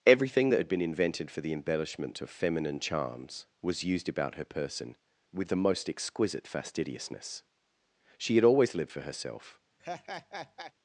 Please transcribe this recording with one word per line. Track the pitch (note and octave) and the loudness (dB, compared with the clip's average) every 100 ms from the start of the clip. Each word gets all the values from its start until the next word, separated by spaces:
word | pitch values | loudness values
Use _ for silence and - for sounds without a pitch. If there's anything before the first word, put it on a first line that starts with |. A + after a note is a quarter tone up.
| - | 8
Everything | B2+ C3 C3 C3+ | 8 6 2 4
that | B2 | 2
had | F#2+ | 2
been | F2+ | 0
invented | E2+ D#2+ E2+ D#2 D#2 | 0 2 0 0 -8
for | - | -6
the | D#2 | -4
embellishment | D2+ D2 D#2+ D#2 - C2+ - | -4 -2 -2 -2 -6 -8 -8
of | C2+ | -12
feminine | - F2 D#2+ D2+ C#2+ | -2 0 0 -2 -4
charms | - D#2+ B1+ A#1+ C2+ - - _ | -4 -2 -2 -6 -14 -16 -18 _
was | F2 F2 | -4 -2
used | F2+ F2+ - | 0 0 0
about | D#2 C#2+ | -2 -4
her | - | -4
person | D2+ D#2 D2 - A#1+ B1 _ _ _ | -8 -4 -6 -6 -12 -14 _ _ _
with | F#2 F#2+ | -6 0
the | F#2 | 2
most | F#2+ F#2+ - | 4 2 -2
exquisite | - - - G#2 - - | -6 -8 0 0 0 -8
fastidiousness. | D2+ - - C#2+ B1 - G#1+ - - _ _ _ _ _ _ _ _ | -8 -6 -6 -6 -6 -10 -12 -12 -16 _ _ _ _ _ _ _ _
She | - A2+ | 2 6
had | |
always | A#2 C3+ A#2+ | 8 8 4
lived | F2+ D2 | 2 -6
for | C#2+ | -6
herself. | C#2+ C#2 B1 A1+ - - _ _ - F3 - F#3 _ G3 C#3+ - E3 _ | -10 -8 -10 -10 -16 -20 _ _ -12 -12 -10 -14 _ -14 -14 -16 -18 _